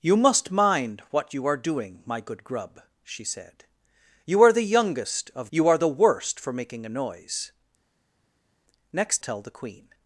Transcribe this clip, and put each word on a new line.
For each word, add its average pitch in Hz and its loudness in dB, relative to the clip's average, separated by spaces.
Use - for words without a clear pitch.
"You 180 4
must 247 2
mind 185 0
what 147 -2
you 135 -6
are 143 0
doing, 117 -6
my 117 -6
good 104 -12
Grub," 107 -10
she - -14
said. - -12
"You 190 4
are 233 10
the 233 0
youngest 202 -2
of 123 -10
you 160 4
are 165 6
the 165 2
worst 156 2
for 131 -6
making 120 -8
a 110 -12
noise. 110 -8
Next 208 -2
tell 104 -6
the 113 -14
Queen." - -14